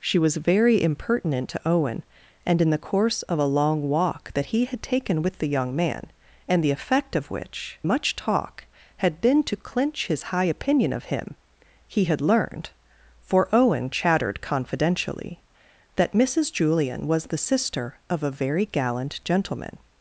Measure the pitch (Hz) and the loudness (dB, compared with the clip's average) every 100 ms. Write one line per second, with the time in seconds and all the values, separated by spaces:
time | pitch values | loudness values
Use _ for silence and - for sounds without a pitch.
0 | - 175 160 151 151 190 240 220 160 147 | 0 2 2 2 2 4 4 4 2 0
1 | - 240 160 131 131 - 160 170 139 - | -2 -2 0 -2 -2 -4 0 2 2 -4
2 | - - - _ - 170 160 151 - 196 | -10 -20 -20 _ -2 2 2 2 0 0
3 | 226 - - 165 143 143 151 156 143 147 | 0 -2 -4 0 2 2 2 0 0 0
4 | 175 - - - 143 220 247 233 - 262 | 0 -4 -6 -6 -2 -2 -2 -6 -2 -2
5 | 262 160 170 - 147 143 127 135 170 - | 0 -2 -2 -4 -2 -2 -2 0 -2 -2
6 | - _ - - - 180 151 139 - 262 | -10 _ -20 -20 0 2 2 0 0 0
7 | - 156 143 90 - - - - 160 254 | 0 -4 -4 -8 -8 -12 -14 -6 -2 0
8 | - - - 180 - - - - - - | -2 -4 -2 -2 -4 -16 -20 -20 -20 -2
9 | 185 156 240 294 294 208 - 240 285 - | -2 2 4 4 2 -6 -4 -2 -2 -4
10 | - 151 - 180 185 - - 294 160 120 | -4 -4 -2 -2 0 0 0 2 2 -2
11 | - 131 - - _ _ _ _ _ - | -4 -6 -6 -16 _ _ _ _ _ 0
12 | 170 156 147 226 - - - _ _ _ | 2 2 2 2 0 -6 -14 _ _ _
13 | - _ - 185 - 233 254 135 127 - | -20 _ 0 2 4 4 4 2 -2 -2
14 | 175 160 107 - - 139 127 131 160 180 | 2 2 0 -4 -4 -4 -2 0 2 2
15 | - - - 170 _ _ _ _ _ - | -2 -6 -10 -14 _ _ _ _ _ 0
16 | 180 202 254 330 302 - 156 165 135 120 | 2 4 2 2 -2 0 2 2 0 -2
17 | 147 160 - 156 - 262 - - 123 - | -2 -2 -2 -6 0 0 0 -6 -8 -10
18 | _ 165 147 139 131 156 214 147 123 120 | _ -2 -2 -2 -2 0 0 0 -2 -2
19 | 139 - - 180 196 120 50 - _ _ | -4 -8 0 0 0 -6 -8 -14 _ _